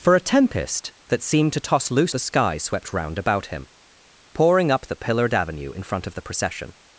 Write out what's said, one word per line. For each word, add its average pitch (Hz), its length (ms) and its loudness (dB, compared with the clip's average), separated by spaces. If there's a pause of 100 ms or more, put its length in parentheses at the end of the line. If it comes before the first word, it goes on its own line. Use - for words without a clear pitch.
For 180 140 6
a 180 40 4
tempest - 720 0 (160)
that 120 120 0
seemed 151 320 2
to 151 60 -2
toss - 320 -2
loose 143 240 2
the 127 80 -4
sky 98 360 0
swept - 360 -6
round 82 260 -4
about 101 280 0
him, 67 200 -10 (680)
pouring 170 380 4
up - 160 0
the - 80 -6
pillared 117 400 0
avenue 80 380 -2
in 95 100 -8
front 95 240 -6
of 92 80 -8
the - 80 -10
procession. - 500 -6 (260)